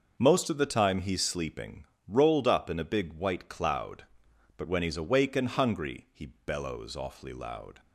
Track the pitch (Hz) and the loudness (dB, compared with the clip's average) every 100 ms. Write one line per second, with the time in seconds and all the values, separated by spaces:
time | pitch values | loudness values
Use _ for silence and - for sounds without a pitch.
0 | _ _ 127 180 - 147 139 117 101 95 | _ _ 6 6 2 -2 0 4 4 2
1 | 95 90 - 87 80 - 53 - - _ | -2 -2 -2 -2 -4 -6 -12 -14 -20 _
2 | - 107 156 156 123 95 - 82 78 110 | -2 4 4 4 4 2 0 -6 -2 -2
3 | 85 78 95 90 - - 82 67 50 50 | -2 -4 -2 -2 -8 -4 -2 -2 -6 -14
4 | - - _ _ _ - 78 90 85 80 | -20 -20 _ _ _ -12 -2 0 0 -4
5 | 80 131 135 139 123 - 127 92 73 60 | 2 2 4 0 0 2 2 2 -4 -8
6 | _ _ 69 - - 73 67 60 57 69 | _ _ -14 -10 -6 -4 -4 -8 -10 -8
7 | 67 - 67 64 60 57 50 - _ | -10 -10 -14 -10 -10 -10 -14 -20 _